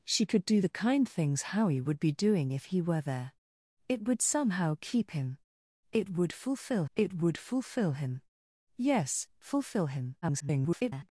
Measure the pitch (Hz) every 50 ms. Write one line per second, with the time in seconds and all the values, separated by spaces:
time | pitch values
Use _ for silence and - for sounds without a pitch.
0 | _ - - - 226 - - 208 - - 220 208 185 165 - - 202 240 269 285
1 | 254 - - - 160 143 143 139 - - 185 208 226 185 143 131 123 147 151 147
2 | - 156 143 - 202 214 214 175 139 131 135 131 - - 185 185 165 175 165 160
3 | 143 143 131 127 123 131 _ _ _ _ _ _ _ _ _ _ _ - 254 233
4 | 208 233 254 240 - - - 294 294 220 175 185 175 156 156 - - - - 240
5 | 208 - - 147 131 131 131 _ _ _ _ _ _ _ _ _ _ _ - 226
6 | - 196 180 165 180 165 - - - 254 269 - - - 262 202 160 135 _ -
7 | 214 190 190 160 165 170 156 - - - 240 262 - - - 254 214 165 139 139
8 | 143 127 127 131 _ _ _ _ _ _ _ _ _ _ _ - 247 285 277 214
9 | 143 131 - - - _ _ _ - - - 285 262 - - 214 170 139 135 139
10 | 127 127 131 _ - 160 143 - 147 139 151 135 135 160 170 - 247 247 165 135
11 | 151 _ _